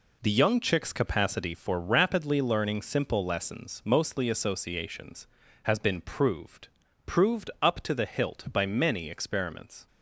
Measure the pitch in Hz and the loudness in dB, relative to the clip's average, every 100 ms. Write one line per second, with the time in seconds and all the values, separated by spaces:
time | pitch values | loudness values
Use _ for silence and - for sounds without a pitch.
0 | _ _ 110 104 160 240 - 165 - - | _ _ 0 4 4 4 2 0 0 -4
1 | - 104 101 - 85 82 - 90 87 123 | 0 2 2 0 -4 -6 -2 -2 2 2
2 | 185 180 147 143 127 107 104 107 - 143 | 4 0 0 0 2 2 2 -2 -2 -2
3 | 139 107 90 85 - - - - 104 135 | 0 -2 0 -2 -4 -10 -12 -10 2 4
4 | 160 - 120 110 107 95 - 87 82 - | 4 -2 0 0 -2 -2 -4 -6 -6 -10
5 | - - - _ - - - 107 107 90 | -12 -16 -18 _ -20 -6 0 2 2 0
6 | - - 135 80 80 - - _ _ _ | -6 0 0 0 -8 -20 -20 _ _ _
7 | - - 208 233 - - 156 - - 131 | -2 2 4 2 -6 2 2 2 -4 -2
8 | 107 - 101 - - 104 98 110 160 101 | -2 0 -2 -2 -2 0 0 2 0 0
9 | 78 85 - 101 90 80 - - - _ | -6 -10 -4 -2 -2 -6 -16 -20 -20 _